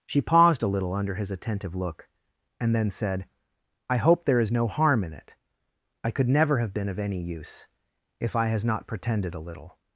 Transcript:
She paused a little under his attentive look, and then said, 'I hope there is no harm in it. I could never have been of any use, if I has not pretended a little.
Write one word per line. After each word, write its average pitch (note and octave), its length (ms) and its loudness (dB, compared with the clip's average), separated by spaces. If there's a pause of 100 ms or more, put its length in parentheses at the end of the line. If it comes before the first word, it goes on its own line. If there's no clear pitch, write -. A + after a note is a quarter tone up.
She - 160 0
paused E3+ 420 4
a A2 40 2
little F#2+ 260 0
under G2 220 -2
his G2 160 -4
attentive G2 440 -4
look, F2+ 320 -4 (520)
and A#2 160 2
then A2 140 2
said, F#2+ 360 -2 (640)
'I B2+ 80 0
hope D#3+ 280 4
there B2+ 140 4
is A2 120 2
no A#2 160 2
harm C#3 360 2
in D#2+ 100 -6
it. - 220 -18 (680)
I A2+ 80 0
could B2+ 160 0
never D3 320 4
have G#2+ 140 -2
been G2+ 160 -2
of F#2+ 100 -4
any G2+ 220 -2
use, E2 460 -8 (520)
if A#2 160 -4
I A#2 120 2
has A2 180 0
not A2+ 220 -2
pretended G#2 480 -2
a E2 40 -6
little. D#2+ 380 -12 (180)